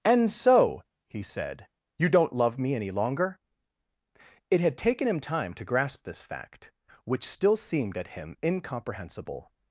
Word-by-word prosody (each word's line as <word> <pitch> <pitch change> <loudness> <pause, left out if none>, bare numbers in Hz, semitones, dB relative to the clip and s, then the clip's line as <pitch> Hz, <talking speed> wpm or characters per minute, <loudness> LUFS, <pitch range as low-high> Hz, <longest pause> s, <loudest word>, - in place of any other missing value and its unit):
"And 230 0 +5
so," 250 +3 +6 0.3
he - - -8
said, - - -6 0.3
"you 175 +2 +4
don't 175 -6 +5
love 120 -1 +1
me 130 +1 -1
any 105 -7 -3
longer?" 135 - -1 1.1
It 185 - +5
had 165 -7 +1
taken 245 +3 +1
him 210 -8 +1
time 155 +3 -4
to - - -12
grasp 130 +2 -1
this - - -7
fact, - - -13 0.3
which 130 +2 -2
still 200 +3 +3
seemed 155 - -2
at 90 - -6
him 80 +2 -13
incomprehensible. 160 -9 -5
160 Hz, 155 wpm, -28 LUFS, 125-195 Hz, 1.1 s, so